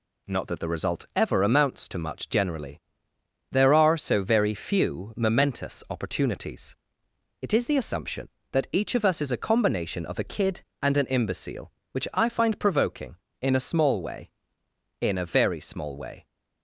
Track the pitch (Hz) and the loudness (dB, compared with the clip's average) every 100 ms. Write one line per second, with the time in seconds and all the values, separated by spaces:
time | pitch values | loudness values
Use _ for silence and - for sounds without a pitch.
0 | _ _ - 95 67 85 85 82 92 87 | _ _ -4 -4 -2 -4 -2 0 0 -2
1 | - - 220 101 101 135 147 - - 92 | -4 -2 2 2 4 4 2 -2 -6 -4
2 | 80 - - 107 95 80 69 73 _ _ | -4 -6 -2 0 0 -4 -8 -12 _ _
3 | _ _ _ _ _ 135 135 151 156 165 | _ _ _ _ _ 2 6 6 6 2
4 | - 107 98 110 104 107 - 202 110 73 | 2 0 4 2 2 -2 -2 0 0 -2
5 | 101 113 113 117 143 - 73 - - 90 | -8 -2 2 2 2 -2 -8 -8 -8 -6
6 | - - 135 95 - - - - _ _ | -6 -2 0 0 -6 -8 -12 -12 _ _
7 | _ _ _ _ 131 226 240 294 - 82 | _ _ _ _ 0 0 2 0 0 -4
8 | 76 - 57 _ _ 135 - 185 208 240 | -4 -8 -10 _ _ -2 0 -2 0 2
9 | 202 165 135 120 - 233 208 98 85 90 | 2 0 -2 -2 2 2 4 0 -2 -4
10 | 82 - - - 190 - _ _ 143 139 | -4 -4 -6 -2 -2 -2 _ _ 0 0
11 | 139 127 104 92 - 53 - _ _ 131 | 2 0 0 -2 -6 -8 -12 _ _ -6
12 | - - 233 - 226 208 202 151 98 - | -4 0 0 2 0 2 0 2 0 -2
13 | 65 - _ _ 135 131 - 165 151 107 | -12 -12 _ _ 0 0 2 2 2 2
14 | 78 53 - _ _ _ _ _ _ _ | -4 -8 -14 _ _ _ _ _ _ _
15 | 113 92 87 135 110 85 - 90 76 69 | -2 0 0 2 2 0 -4 -6 -6 -8
16 | 62 52 _ _ _ _ | -10 -12 _ _ _ _